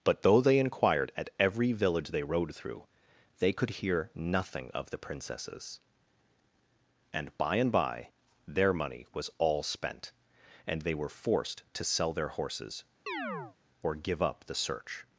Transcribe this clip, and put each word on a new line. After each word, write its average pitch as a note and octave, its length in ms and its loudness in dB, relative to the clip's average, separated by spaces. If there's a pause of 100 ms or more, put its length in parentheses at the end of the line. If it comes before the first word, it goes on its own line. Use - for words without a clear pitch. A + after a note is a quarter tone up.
But - 200 4
though G#2 180 10
they C3+ 160 6
inquired F#2 580 2
at - 140 -6 (100)
every A2+ 340 4
village F2+ 360 2
they D#2+ 140 -2
rode D#2 320 -2
through, - 280 -10 (560)
they - 140 4
could - 280 -2
hear F2+ 340 0
nothing E2 580 -2
of C2+ 160 -6
the - 80 -8
princesses, - 840 -10 (1300)
and C#2+ 240 -6
by D#2 200 0
and B2 140 2
by B1+ 380 0 (380)
their F#2 260 4
money C2 400 -4
was D2 240 -6
all D2+ 260 2
spent, - 480 -8 (560)
and E2 160 -2
they E2 100 0
were D2 160 -4
forced - 540 -2 (100)
to - 100 -6
sell E2 300 0
their D#2 160 -2
horses, - 540 -8 (1000)
or D#2+ 120 -2
give D#2+ 260 -4
up D#2 260 -2
the - 80 -10
search. - 500 -8 (140)